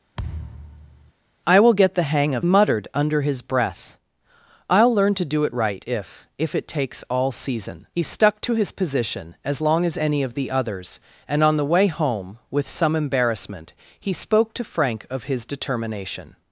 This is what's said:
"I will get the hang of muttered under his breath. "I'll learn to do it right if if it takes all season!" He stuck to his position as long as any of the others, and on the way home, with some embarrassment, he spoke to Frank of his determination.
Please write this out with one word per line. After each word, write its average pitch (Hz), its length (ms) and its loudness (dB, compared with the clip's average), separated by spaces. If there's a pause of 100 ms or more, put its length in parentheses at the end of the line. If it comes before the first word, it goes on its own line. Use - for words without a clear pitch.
(1500)
"I 190 140 6
will 233 140 6
get 185 200 4
the 156 140 0
hang 143 260 2
of 123 120 0
muttered 175 500 2
under 147 280 0
his 135 200 -2
breath. 120 560 -4 (720)
"I'll 226 240 6
learn 202 220 4
to 180 100 -2
do 151 200 0
it - 80 -2
right 107 340 -2
if 113 400 -6 (100)
if 156 160 -2
it 156 140 -2
takes - 420 -4
all 127 220 0
season!" 110 640 -6
He 170 80 0
stuck - 380 2
to 240 140 -2
his 220 180 -2
position 117 720 -4
as 139 160 -4
long 160 240 2
as 165 120 -2
any 147 240 0
of 127 120 -2
the 135 180 -4
others, 113 480 -4 (300)
and 147 160 2
on 156 100 4
the 147 160 0
way 190 160 4
home, 117 520 -2 (120)
with 139 160 -2
some 160 300 0
embarrassment, 120 760 -2 (240)
he - 140 -6
spoke 214 440 0
to 240 100 -6
Frank 123 440 -2
of 131 160 -6
his 127 200 -2
determination. 110 920 -6 (160)